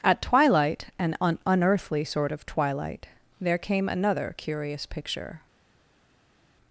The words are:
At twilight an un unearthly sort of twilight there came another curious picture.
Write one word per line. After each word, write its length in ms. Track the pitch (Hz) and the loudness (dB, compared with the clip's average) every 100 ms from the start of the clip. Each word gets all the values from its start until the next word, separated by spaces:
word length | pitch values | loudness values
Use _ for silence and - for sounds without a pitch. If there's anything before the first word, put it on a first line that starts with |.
At 180 | 196 180 | 2 2
twilight 640 | - 254 302 170 147 170 - - | 4 4 6 6 4 -2 -12 -4
an 180 | 170 - | -2 0
un 160 | 175 165 - | 0 0 2
unearthly 580 | 185 175 202 - 151 | 4 4 2 0 -4
sort 280 | 151 151 143 | -2 -2 -2
of 140 | 147 - | -4 -6
twilight 640 | - 143 139 151 - - _ _ _ | -2 0 -2 -6 -8 -16 _ _ _
there 180 | 180 170 | -2 -2
came 300 | - 196 196 | 0 -2 0
another 440 | 180 208 147 - - | 0 0 0 -4 -8
curious 480 | - 151 147 147 - | -8 -6 -6 -8 -8
picture. 560 | 156 - - - 160 _ _ _ _ _ _ _ _ _ _ _ _ _ | -8 -8 -8 -10 -14 _ _ _ _ _ _ _ _ _ _ _ _ _